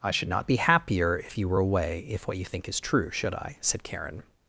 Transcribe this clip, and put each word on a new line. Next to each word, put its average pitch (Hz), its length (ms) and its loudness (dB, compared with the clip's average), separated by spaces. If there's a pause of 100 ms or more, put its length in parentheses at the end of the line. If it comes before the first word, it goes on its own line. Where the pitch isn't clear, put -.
"I 101 60 0
should 117 200 -2
not 92 180 0
be 135 80 4
happier 95 600 4
if - 220 -8
you 101 100 2
were 92 120 4
away 92 500 2
if 110 180 -4
what 95 120 -4
you 92 80 -6
think - 240 -6
is - 100 -2
true, - 300 2
should - 240 -2
I?" - 260 -8
said - 240 -2
Karen. 80 380 -8 (260)